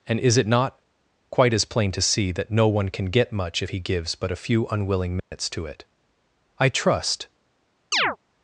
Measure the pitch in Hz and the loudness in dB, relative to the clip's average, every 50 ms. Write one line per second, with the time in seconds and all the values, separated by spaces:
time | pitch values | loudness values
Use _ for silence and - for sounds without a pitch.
0 | _ - 113 110 107 127 110 127 104 104 120 120 131 131 _ _ _ _ _ _ | _ -2 -2 2 4 4 4 4 4 4 2 2 2 0 _ _ _ _ _ _
1 | _ _ _ _ _ _ - - 131 123 110 104 - - - 123 104 95 87 101 | _ _ _ _ _ _ 2 4 4 4 4 0 -2 -2 0 0 0 0 0 0
2 | 92 - - 120 101 90 85 - 95 - 104 110 110 110 104 104 98 95 - - | -2 0 0 0 0 -2 -2 -4 -4 0 2 4 4 4 4 0 -2 -4 -4 -4
3 | 98 92 92 120 120 - 113 101 90 85 - - 98 - - 98 87 - 95 87 | -6 0 2 2 2 2 -2 -6 -6 -4 -6 -6 -6 -4 -6 -8 -4 -2 -2 -2
4 | 82 85 - _ - 92 87 - - - 117 113 113 - 110 107 98 95 98 92 | -2 -6 -8 _ -4 -6 -6 -6 -2 0 0 0 0 0 -2 -2 0 0 0 -2
5 | 90 90 90 90 _ _ - - - - - - 82 76 69 - - _ _ _ | -2 -2 -4 -6 _ _ -12 -8 -8 -8 -6 -8 -8 -10 -12 -14 -20 _ _ _
6 | _ _ _ _ _ _ _ _ _ _ _ _ 135 135 - - - 190 131 85 | _ _ _ _ _ _ _ _ _ _ _ _ -2 0 0 0 0 0 0 0
7 | - - - - - _ _ _ _ _ _ _ _ _ _ _ _ _ - 831 | -2 -4 -6 -6 -8 _ _ _ _ _ _ _ _ _ _ _ _ _ -4 -2
8 | 480 415 494 _ _ _ _ _ | -2 -2 -4 _ _ _ _ _